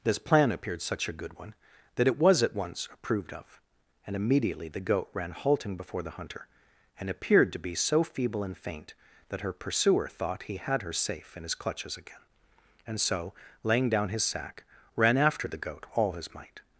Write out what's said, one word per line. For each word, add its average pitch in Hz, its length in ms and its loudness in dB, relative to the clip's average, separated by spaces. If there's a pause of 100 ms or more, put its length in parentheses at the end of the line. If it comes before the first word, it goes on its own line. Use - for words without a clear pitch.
This 113 160 2
plan 151 320 6
appeared 87 300 -6
such - 260 -4
a 87 60 -8
good 82 240 -10
one - 160 -14 (420)
that 123 120 4
it 127 100 2
was 160 240 6
at 110 140 0
once 90 360 -6
approved - 420 -4
of, - 280 -16 (460)
and 98 80 -6
immediately 101 520 2
the 80 120 -8
goat 98 340 0
ran 90 180 -6
halting 107 460 0
before 90 240 -6
the 85 160 -8
hunter, - 300 -12 (520)
and 95 100 -4
appeared 127 440 4
to 90 60 -8
be 85 160 -6
so 156 280 2
feeble 110 400 -2
and 92 140 -6
faint 78 380 -12 (340)
that 95 120 -6
her 95 120 -4
pursuer 104 540 2
thought 90 360 -6
he 98 140 -8
had 135 240 -2
her 85 120 -8
safe - 440 -6
in 82 60 -10
his 82 120 -4
clutches - 420 -6
again, - 200 -20 (680)
and 110 120 -6
so, 92 360 -2 (280)
laying 120 260 4
down 104 200 2
his 107 140 -2
sack, - 400 -6 (320)
ran 113 220 6
after 147 300 2
the 82 100 -6
goat 78 360 -10
all 101 200 2
his 82 200 -10
might. - 280 -16 (180)